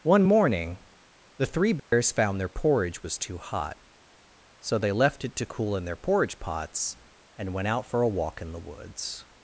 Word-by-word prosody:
One 190 +5 +7
morning 115 - +4 0.6
the 135 - +1
three 195 +11 +2
bears 120 -5 +2
found 100 -4 +2
their 95 - -2
porridge 95 - +1
was - - -3
too - - -5
hot; - - -6 0.8
so - - 0
they 105 -2 0
left 140 +5 +3
it 130 - -8
to - - -2
cool 105 -3 -3
in 95 - -4
their 85 -1 -6
porridge - - +1
pots 65 - -3 0.4
and 95 -2 -6
went 95 +2 -2
out 125 +4 0
for 120 -1 0
a 120 - +4
walk 80 -8 -3
in 80 -1 -10
the 85 - -10
woods. - - -9
110 Hz, 190 wpm, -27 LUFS, 95-135 Hz, 0.8 s, One